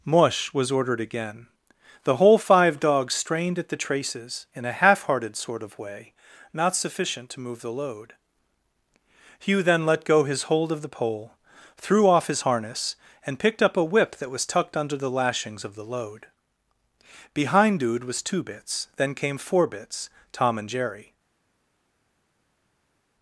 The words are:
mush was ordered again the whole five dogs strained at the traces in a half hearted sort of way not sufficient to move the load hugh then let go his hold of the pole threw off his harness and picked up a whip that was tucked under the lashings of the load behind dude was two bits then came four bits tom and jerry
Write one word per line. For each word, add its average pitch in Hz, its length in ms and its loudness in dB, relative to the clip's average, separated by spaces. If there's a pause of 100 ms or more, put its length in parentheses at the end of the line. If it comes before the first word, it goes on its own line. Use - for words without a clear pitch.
mush 160 480 4
was 131 180 -2
ordered 127 280 0
again 113 480 -10 (560)
the 135 120 2
whole 202 240 8
five 175 400 4
dogs 139 340 2
strained 175 460 -4
at 165 100 -8
the 151 80 -4
traces 131 760 -6
in 123 100 -10
a 120 80 -4
half 196 300 4
hearted 117 320 -2
sort 113 260 -8
of 107 160 -14
way 104 360 -14 (400)
not 170 200 0
sufficient 147 560 -6
to - 100 -14
move 120 200 -10
the 120 120 -8
load 120 420 -10 (1200)
hugh 196 240 0
then 165 220 4
let 160 220 2
go 156 180 6
his 135 200 -4
hold 160 280 0
of 151 80 -6
the 151 80 -12
pole 113 480 -6 (400)
threw 208 320 4
off 175 200 4
his 147 140 -4
harness 117 560 -2 (300)
and 135 140 -6
picked 220 220 0
up 190 140 2
a 180 80 2
whip 175 320 2
that 131 140 -10
was 127 160 -6
tucked - 320 -2
under 147 180 -4
the 135 140 -4
lashings 123 540 -2
of 104 100 -10
the 104 120 -14
load 110 420 -10 (1040)
behind 180 460 2
dude 120 240 -2
was 123 180 -8
two 175 220 -4
bits - 540 -10
then 139 180 -2
came 139 220 -4
four 175 280 2
bits - 440 -12 (220)
tom 117 280 0
and 104 100 -10
jerry 110 440 -8 (2000)